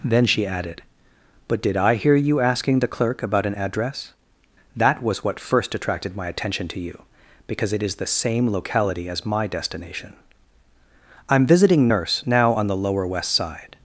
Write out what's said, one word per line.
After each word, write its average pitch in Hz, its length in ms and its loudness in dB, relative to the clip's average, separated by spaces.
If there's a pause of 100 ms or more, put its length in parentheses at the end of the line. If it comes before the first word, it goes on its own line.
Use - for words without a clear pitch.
Then 120 220 4
she 107 200 0
added: 90 360 -8 (640)
"But 107 140 -2
did 98 160 0
I 104 180 4
hear 143 200 4
you 143 240 2
asking 127 400 2
the 123 80 2
clerk 120 340 -2
about 101 240 0
an 101 100 -2
address? 104 580 -6 (640)
That 131 280 2
was 107 200 -2
what 101 160 -2
first - 360 -2
attracted 95 400 -6
my 92 120 -6
attention 92 420 -6
to - 100 -10
you, 87 240 -10 (440)
because 104 260 -2
it 104 100 -2
is 98 120 -4
the 98 100 -6
same 120 440 0
locality 95 600 -2
as 87 160 -8
my 107 220 -2
destination. 85 680 -8 (1160)
I'm 135 160 6
visiting 170 420 6
nurse 101 400 0
now 120 280 4
on 107 160 0
the 98 80 0
lower 98 300 0
West 90 280 -4
Side." 82 360 -4 (140)